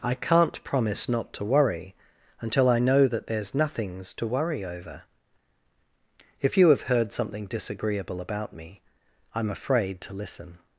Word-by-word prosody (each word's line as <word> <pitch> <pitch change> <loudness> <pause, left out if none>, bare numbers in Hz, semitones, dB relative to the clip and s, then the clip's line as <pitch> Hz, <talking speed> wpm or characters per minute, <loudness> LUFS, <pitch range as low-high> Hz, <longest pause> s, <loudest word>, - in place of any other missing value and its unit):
"I 125 +1 0
can't 165 +5 +3
promise 115 -7 0
not 120 -2 -2
to 100 - -5
worry 105 - +2 0.4
until 120 +3 +2
I 120 -1 +4
know 135 +3 +5
that 115 -3 -4
there's 110 -3 -3
nothings 110 -11 -3
to - - -4
worry 135 - -2
over. 90 0 -10 1.4
If 135 +8 0
you 180 -3 +9
have 145 - +5
heard 120 -4 +1
something 105 0 -3
disagreeable 100 -2 -4
about 105 +1 -6
me, 80 +4 -15 0.5
I'm 110 -2 -2
afraid 100 -4 -1
to 100 - -9
listen." 90 -3 -7
110 Hz, 150 wpm, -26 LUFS, 95-130 Hz, 1.4 s, you